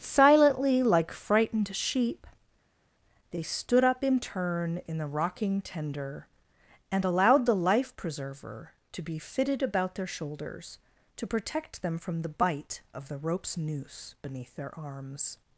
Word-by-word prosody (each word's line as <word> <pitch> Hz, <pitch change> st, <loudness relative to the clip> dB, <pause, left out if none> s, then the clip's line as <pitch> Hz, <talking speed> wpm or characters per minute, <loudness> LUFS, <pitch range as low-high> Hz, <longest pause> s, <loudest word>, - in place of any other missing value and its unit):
Silently, 275 Hz, -2 st, +7 dB
like 170 Hz, -9 st, +3 dB
frightened 215 Hz, -2 st, +1 dB
sheep, 245 Hz, -, -1 dB, 1.1 s
they 170 Hz, -1 st, -5 dB
stood 250 Hz, +9 st, +2 dB
up 255 Hz, +1 st, +3 dB
in 260 Hz, -2 st, +3 dB
turn 175 Hz, -3 st, -3 dB
in 160 Hz, -1 st, -5 dB
the 155 Hz, -, -3 dB
rocking 180 Hz, +7 st, -2 dB
tender 145 Hz, -6 st, -8 dB, 0.6 s
and 195 Hz, 0 st, 0 dB
allowed 195 Hz, +9 st, +5 dB
the 235 Hz, -2 st, +4 dB
life 210 Hz, +8 st, +2 dB
preserver 135 Hz, -, -9 dB, 0.2 s
to -, -, -7 dB
be 160 Hz, -1 st, -7 dB
fitted 270 Hz, -, -2 dB
about 190 Hz, -8 st, -1 dB
their 190 Hz, -1 st, -5 dB
shoulders 150 Hz, -4 st, -9 dB, 0.4 s
to -, -, -6 dB
protect 305 Hz, +8 st, -5 dB
them 165 Hz, -2 st, -3 dB
from 170 Hz, -1 st, -5 dB
the 165 Hz, -, -5 dB
bite 155 Hz, -1 st, -2 dB
of 135 Hz, +1 st, -12 dB
the 145 Hz, -, -7 dB
rope's 165 Hz, +5 st, -4 dB
noose 155 Hz, -4 st, -7 dB
beneath 130 Hz, -3 st, -11 dB
their 140 Hz, 0 st, -9 dB
arms. 140 Hz, -2 st, -7 dB
180 Hz, 145 wpm, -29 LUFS, 150-235 Hz, 1.1 s, Silently